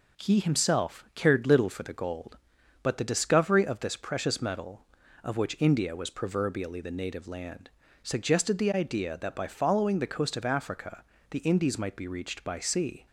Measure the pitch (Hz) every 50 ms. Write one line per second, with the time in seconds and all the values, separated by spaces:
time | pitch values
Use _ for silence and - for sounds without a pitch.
0 | _ _ _ _ - - 202 214 - 170 151 - - - 160 123 90 - - -
1 | - - _ - - 160 139 123 117 131 147 131 110 95 - - - - 85 -
2 | 95 87 85 80 - - - - _ _ _ _ _ _ _ _ _ 131 123 -
3 | 120 113 117 - - - 156 160 160 190 196 196 196 156 123 - - - - -
4 | - - 147 143 - 147 120 - 123 104 92 - 85 90 98 - _ _ _ _
5 | _ - - - - 123 110 113 107 - - - 151 156 151 120 95 82 82 87
6 | 90 - _ - - 98 95 101 101 101 90 98 92 85 87 90 85 87 87 92
7 | 92 92 90 90 87 90 90 90 90 87 85 87 92 - _ _ _ _ _ _
8 | _ - - 120 - - 156 175 - - 208 185 214 202 185 190 175 - - 107
9 | 92 85 80 87 - 98 - 101 95 90 - - 143 151 196 214 208 202 202 175
10 | 131 - - - 151 139 - 120 107 123 135 139 - - - - - - - -
11 | - _ _ _ _ _ - 139 - 156 175 180 170 139 113 113 104 98 - -
12 | 92 90 90 90 90 - - - _ 95 87 85 - - - 180 170 123 - -
13 | - _